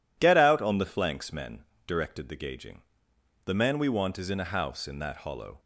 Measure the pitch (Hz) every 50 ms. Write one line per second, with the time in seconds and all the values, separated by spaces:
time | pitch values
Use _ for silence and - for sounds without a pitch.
0 | _ _ _ _ 160 170 180 165 147 147 156 147 107 107 101 98 95 90 - 101
1 | 95 82 69 - - - - 73 67 60 57 57 - _ _ _ _ - 87 82
2 | 78 - - - 69 64 78 71 73 69 64 62 - 52 50 - _ _ _ _
3 | _ _ _ _ _ _ _ _ _ - 95 101 117 131 143 147 147 139 120 104
4 | 95 95 87 - 92 92 101 98 87 - 104 95 80 67 64 - - - 69 71
5 | 73 73 69 - - 76 69 60 52 50 50 - _